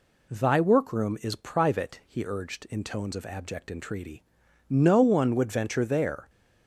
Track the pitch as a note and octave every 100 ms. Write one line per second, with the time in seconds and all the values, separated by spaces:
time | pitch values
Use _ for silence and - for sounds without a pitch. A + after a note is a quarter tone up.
0 | _ _ _ A2 B2+ D3 E3+ B3 C4 A2+
1 | G#2+ G#2+ A2 G#2+ - E3 E3 A#2+ - -
2 | _ A#2+ G2 G2 F2+ - - A2 G2+ G#2+
3 | G2+ F#2+ G#2 F#2+ F2+ F2+ - E2+ - G2+
4 | E2+ D2+ _ _ _ _ _ C3+ D#3 G#3
5 | B3+ F3+ B2+ A#2 A#2+ A2+ A2 - A#2 C#3+
6 | A#2 C#2+ - _ _ _